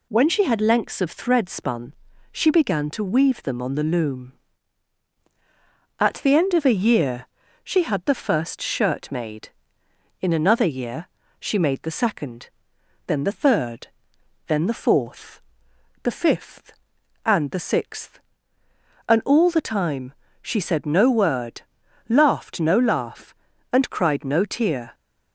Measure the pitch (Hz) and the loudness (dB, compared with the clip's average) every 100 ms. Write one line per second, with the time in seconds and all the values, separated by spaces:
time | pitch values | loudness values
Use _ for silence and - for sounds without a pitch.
0 | _ 220 294 - 359 220 214 233 - - | _ 2 2 2 0 2 2 2 -2 -4
1 | 175 - - 247 190 - 139 120 123 - | -4 -4 0 0 0 -6 -6 -6 -10 -16
2 | - - _ - 311 320 285 156 151 - | -20 -20 _ -2 2 2 2 0 -2 -4
3 | 196 240 277 247 - 123 127 139 156 175 | 0 2 2 0 -4 -4 -4 -2 0 0
4 | 151 127 123 _ _ _ _ _ _ _ | 0 -4 -12 _ _ _ _ _ _ _
5 | _ _ _ _ _ _ _ _ _ _ | _ _ _ _ _ _ _ _ _ _
6 | 208 - 269 285 381 349 277 202 208 233 | -2 0 2 4 4 2 2 2 2 2
7 | 139 123 - _ _ _ - 370 311 196 | 2 -4 -12 _ _ _ -2 -2 0 -2
8 | - 269 - 160 165 - - - 202 - | -2 -2 0 -2 -2 -8 -8 -2 -2 -2
9 | - 135 113 107 - _ _ _ _ _ | -6 -8 -8 -12 -16 _ _ _ _ _
10 | _ _ 185 165 165 226 196 131 120 127 | _ _ 0 2 2 2 0 -2 -8 -8
11 | 180 _ _ _ - 202 156 135 160 - | -12 _ _ _ -4 0 0 -2 -6 -4
12 | 233 - 135 117 - _ _ _ _ _ | -4 -4 -12 -12 -20 _ _ _ _ _
13 | - 147 165 208 285 202 120 117 - _ | -4 -2 -2 0 0 2 -2 -8 -16 _
14 | _ _ _ _ - 151 180 226 - 170 | _ _ _ _ -4 -2 0 -2 2 2
15 | 120 - - - _ _ _ _ _ _ | 0 -14 -20 -20 _ _ _ _ _ _
16 | - - 339 208 - - - _ _ _ | -6 0 0 0 -4 -20 -20 _ _ _
17 | _ _ - 190 143 180 - 185 - - | _ _ 0 0 0 -4 -2 -2 -2 -14
18 | - - _ _ _ _ _ _ _ _ | -16 -20 _ _ _ _ _ _ _ _
19 | - 226 - 285 349 330 - 214 170 139 | 0 0 4 4 4 0 -2 -2 -2 -2
20 | 127 _ _ _ - 220 - 156 147 160 | -8 _ _ _ -6 -4 -2 -2 0 2
21 | 254 226 185 127 120 - _ _ _ _ | 2 2 0 -2 -6 -12 _ _ _ _
22 | _ 240 302 147 - - 160 202 247 156 | _ 4 4 2 -6 -2 2 2 2 0
23 | 117 - - _ _ _ _ 262 269 - | -4 -12 -20 _ _ _ _ 0 0 0
24 | 170 143 135 151 202 - 220 131 120 _ | 0 0 -2 -2 -2 -2 -2 -2 -8 _
25 | _ _ _ | _ _ _